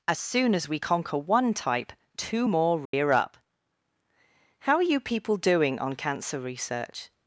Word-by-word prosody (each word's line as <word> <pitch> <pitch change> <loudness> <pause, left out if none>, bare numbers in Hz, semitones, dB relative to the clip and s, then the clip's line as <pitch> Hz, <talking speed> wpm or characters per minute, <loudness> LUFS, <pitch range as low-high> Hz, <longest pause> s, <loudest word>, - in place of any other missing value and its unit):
As 170 -2 +2
soon 245 0 +2
as 165 -4 -2
we 155 0 -3
conquer 170 -2 -1
one 225 - +2
type 120 -11 -2 0.2
two 235 +2 -1
more 165 -5 +3
rear 140 0 0
up. - - +2 1.2
How 280 +1 +4
are 345 - +2
you 320 -6 +3
people 220 -3 -2
doing 170 -7 +3
on 135 0 -4
cancer 140 0 -4
research?" 125 -1 -7
170 Hz, 155 wpm, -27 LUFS, 140-225 Hz, 1.2 s, How